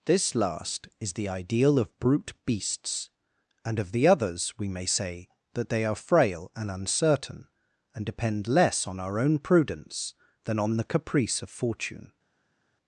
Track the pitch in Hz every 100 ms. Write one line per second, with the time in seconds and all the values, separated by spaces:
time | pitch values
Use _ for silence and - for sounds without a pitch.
0 | - 185 - 120 98 80 - - - _
1 | 104 - 98 92 90 113 139 139 104 _
2 | 123 151 - - - 107 - - - -
3 | - _ _ _ _ _ 117 110 92 113
4 | 151 180 101 87 - - 101 90 92 -
5 | 95 87 92 _ _ 123 113 113 110 107
6 | - 170 117 85 92 110 107 95 95 -
7 | 160 139 - 85 - _ _ _ _ -
8 | 104 - 113 107 101 147 156 - - 92
9 | 92 104 139 151 - 175 123 80 - -
10 | - _ _ _ - 107 107 113 - -
11 | - 156 107 - - - 120 110 - -
12 | - _ _ _ _ _ _ _